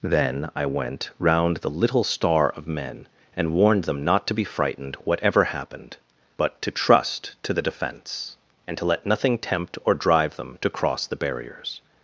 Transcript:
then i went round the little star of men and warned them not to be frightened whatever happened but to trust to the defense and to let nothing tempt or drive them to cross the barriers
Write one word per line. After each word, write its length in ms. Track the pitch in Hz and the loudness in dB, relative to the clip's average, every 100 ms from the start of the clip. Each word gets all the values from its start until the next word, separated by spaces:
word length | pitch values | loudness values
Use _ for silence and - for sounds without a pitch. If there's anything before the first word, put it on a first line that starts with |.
then 460 | - 80 67 67 73 | 2 2 2 -2 -6
i 100 | 76 | -4
went 460 | 71 69 62 69 - - | -2 -2 -4 -6 -10 0
round 380 | 82 82 85 85 | 4 4 4 0
the 120 | - | -2
little 340 | 76 117 127 | 0 2 2
star 460 | 107 - 90 80 73 | 0 -2 2 4 2
of 120 | - 80 | 0 -6
men 380 | 76 67 58 - _ _ | -6 -6 -10 -18 _ _
and 180 | - 82 | -4 0
warned 300 | 82 107 104 | 4 4 4
them 200 | 78 71 | 0 -2
not 220 | 76 98 | 2 0
to 80 | - | 0
be 100 | 107 | -4
frightened 520 | 101 - 71 - 67 65 | -4 -2 -2 -2 -10 -6
whatever 400 | - 85 104 104 | -2 2 4 4
happened 540 | 90 78 67 69 62 - _ _ _ - | 2 -2 -10 -14 -16 -20 _ _ _ -4
but 220 | 76 _ | -4 _
to 80 | - | -6
trust 640 | - - 107 - - - - | -4 4 4 4 -10 -12 -10
to 100 | - | -4
the 100 | 87 | -2
defense 760 | 78 - 71 - - - - - _ _ - | -2 -4 -8 -8 -14 -14 -14 -18 _ _ -10
and 120 | 85 | -4
to 80 | 87 | -2
let 200 | 82 101 | 0 0
nothing 320 | 104 135 117 | 0 2 0
tempt 400 | - 92 87 - | -2 -4 -4 -2
or 100 | - | 0
drive 440 | 92 90 82 78 - | 2 4 4 2 -4
them 200 | 64 64 | -12 -4
to 80 | 101 | -6
cross 360 | - 78 64 - | -2 -2 -2 -6
the 120 | - | -4
barriers 640 | 71 62 60 - - - _ _ | -4 -4 -8 -12 -14 -14 _ _